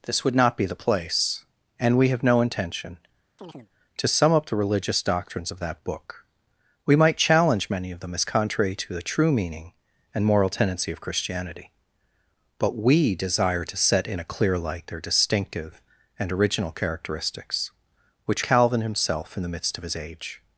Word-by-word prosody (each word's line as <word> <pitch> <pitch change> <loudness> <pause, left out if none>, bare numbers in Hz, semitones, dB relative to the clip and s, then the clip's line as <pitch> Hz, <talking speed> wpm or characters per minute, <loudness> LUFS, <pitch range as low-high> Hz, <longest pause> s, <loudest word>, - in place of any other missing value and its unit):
This 120 - 0
would 135 -2 0
not 120 -2 +5
be 100 - +1
the 90 -1 -6
place, - - 0 0.3
and 120 0 +3
we 130 +1 +5
have 130 -2 -2
no 120 -2 +5
intention, 95 -6 -4 1.0
to - - 0
sum 150 +2 +5
up 155 -1 +3
the 110 - -4
religious 100 -1 0
doctrines 90 0 -3
of - - -13
that 85 -2 -8
book; - - -10 0.6
we 145 - +7
might 160 0 +5
challenge 160 - +4
many 90 -3 -4
of 85 -1 -12
them 90 -1 -9
as 85 - +2
contrary 105 -3 0
to 100 -3 -7
the 85 - -6
true 155 - +1
meaning 85 - -3 0.4
and 105 -1 -1
moral 105 -2 +4
tendency 90 -1 -1
of - - -9
Christianity; 90 -2 -5 0.8
but - - -1
we 130 - +4
desire 90 -1 0
to - - -9
set - - +4
in - - -5
a - - -7
clear 95 -2 0
light 85 0 -6
their - - -10
distinctive 95 -6 0 0.4
and 95 -3 -4
original 100 -2 0
characteristics, - - -4 0.5
which - - -1
Calvin 120 -2 +4
himself 100 -8 -2
in 95 - -4
the 85 - -5
midst 85 -1 -3
of - - -15
his 85 -1 -4
age. 80 0 -10
100 Hz, 175 wpm, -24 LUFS, 90-120 Hz, 1.0 s, we